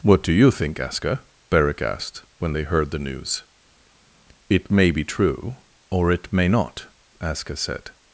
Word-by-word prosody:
"What 100 -3 +7
do 85 - 0
you 125 +11 +8
think, 75 -7 -4
Aska?" - - -3 0.3
Beric 75 0 +3
asked - - -5 0.2
when 85 -3 -2
they 75 +1 -2
heard 75 -1 0
the 80 - -4
news. 70 -3 -4 1.0
"It 95 -1 +2
may 95 -3 +6
be 75 -2 -1
true - - -1 0.3
or 90 -2 +2
it 90 0 -1
may 90 -2 +3
not," 105 +1 0 0.3
Aska - - -5
said. - - -5
85 Hz, 160 wpm, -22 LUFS, 75-95 Hz, 1.0 s, you